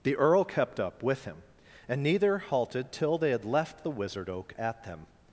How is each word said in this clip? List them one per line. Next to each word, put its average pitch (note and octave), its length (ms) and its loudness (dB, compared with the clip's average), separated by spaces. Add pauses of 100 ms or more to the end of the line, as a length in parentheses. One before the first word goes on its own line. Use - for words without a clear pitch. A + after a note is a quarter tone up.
The C3+ 140 2
earl E3 280 6
kept - 340 -2
up F#2+ 240 -4
with C3 220 0
him, E2 200 -12 (460)
and C3+ 140 -2
neither G3 360 2
halted B2+ 540 -2
till D#3+ 260 0
they D#3 120 2
had A2 140 0
left D3 380 -2
the E3 80 -4
wizard G2 380 -4
oak F#2 280 -8
at A2+ 280 -4
them. D#2+ 220 -12 (260)